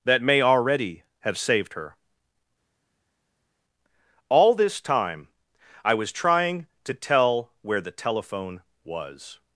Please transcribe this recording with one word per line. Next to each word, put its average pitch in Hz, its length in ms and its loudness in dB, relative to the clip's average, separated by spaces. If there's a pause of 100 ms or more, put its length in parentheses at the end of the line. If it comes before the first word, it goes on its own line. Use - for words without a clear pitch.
That 127 200 2
may 139 180 2
already 127 640 0 (160)
have 101 180 -4
saved 107 360 -2
her. 78 220 -14 (2250)
All 190 240 6
this 208 260 0
time 87 500 -4 (540)
I 110 120 2
was 107 160 -4
trying 175 560 0 (160)
to 131 100 -8
tell 123 680 0
where 104 200 -2
the 85 120 -12
telephone 98 680 -6 (220)
was. 71 560 -12 (160)